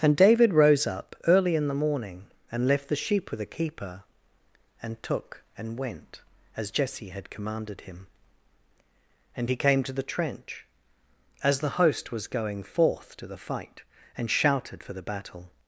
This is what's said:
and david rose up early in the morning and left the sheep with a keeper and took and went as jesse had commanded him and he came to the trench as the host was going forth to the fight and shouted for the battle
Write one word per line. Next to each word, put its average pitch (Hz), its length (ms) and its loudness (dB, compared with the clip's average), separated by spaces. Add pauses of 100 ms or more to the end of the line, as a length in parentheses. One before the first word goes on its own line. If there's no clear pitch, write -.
and 151 160 4
david 220 360 8
rose 151 340 6
up - 280 -8 (120)
early 180 280 4
in 151 120 0
the 139 80 -2
morning 123 480 -4 (280)
and 120 160 0
left 139 220 0
the 151 60 0
sheep - 340 -2
with 110 100 -8
a 107 60 -4
keeper 101 580 -8 (760)
and 113 220 -10
took - 400 -6 (120)
and 113 220 -8
went 120 440 -10 (360)
as 107 140 -6
jesse 123 380 -4
had 92 200 -10
commanded 107 520 -8
him 92 260 -16 (1300)
and 120 140 -2
he 127 80 0
came 139 260 2
to 131 100 -6
the 131 140 -4
trench - 600 -6 (760)
as 139 160 2
the - 160 -2
host 160 380 2
was 110 160 -6
going 104 340 -2
forth - 540 0
to 95 100 -12
the 95 100 -10
fight - 460 -8 (340)
and 120 140 -4
shouted - 540 0
for - 80 -10
the 92 100 -8
battle 92 460 -8 (180)